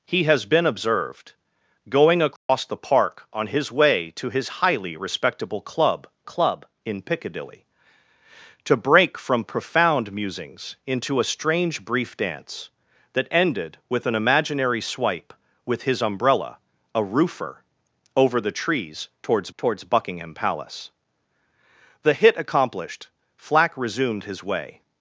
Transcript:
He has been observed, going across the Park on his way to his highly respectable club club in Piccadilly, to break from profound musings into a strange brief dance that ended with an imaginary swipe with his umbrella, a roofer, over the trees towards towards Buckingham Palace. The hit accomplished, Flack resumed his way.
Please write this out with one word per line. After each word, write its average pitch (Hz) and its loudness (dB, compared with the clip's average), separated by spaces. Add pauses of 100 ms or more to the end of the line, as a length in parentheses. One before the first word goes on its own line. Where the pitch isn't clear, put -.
He 180 0
has 147 2
been 160 4
observed, 104 -2 (540)
going 151 4
across - 0
the 104 -8
Park - 2
on 110 -4
his 139 -4
way 120 2
to - -8
his 123 -6
highly 104 -2
respectable 98 -4
club - 0 (160)
club 120 -2 (200)
in 107 -6
Piccadilly, 82 -8 (1000)
to 139 4
break 151 4
from 120 0
profound 135 0
musings 92 -10 (100)
into 131 -2
a 117 0
strange 160 -4
brief 117 -4
dance 80 -8 (420)
that 131 -2
ended 123 0 (100)
with - -2
an 120 0
imaginary 127 0
swipe 101 -4 (340)
with 117 -2
his 123 -2
umbrella, 101 0 (360)
a 113 2
roofer, 101 -2 (540)
over 123 4
the 104 -2
trees 92 -6 (140)
towards 107 0
towards 110 -2
Buckingham 90 -2
Palace. - -6 (1120)
The 151 4
hit 208 6
accomplished, 127 -4 (280)
Flack 160 2
resumed 117 -2
his 98 -10
way. 92 -4 (200)